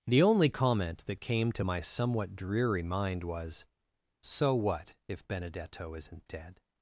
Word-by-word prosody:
The 125 +7 +8
only 195 -6 +7
comment 115 -11 0
that 100 -2 -6
came 115 -1 +1
to 100 - -2
my 90 -2 -1
somewhat 110 +2 -1
dreary 100 0 0
mind 90 0 -2
was, 85 -2 -7 0.6
"So 140 -2 +2
what 105 -9 -1
if - - -9
Benedetto 85 -2 -8
isn't 80 -2 -13
dead?" 85 +3 -12
95 Hz, 150 wpm, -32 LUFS, 85-120 Hz, 0.6 s, The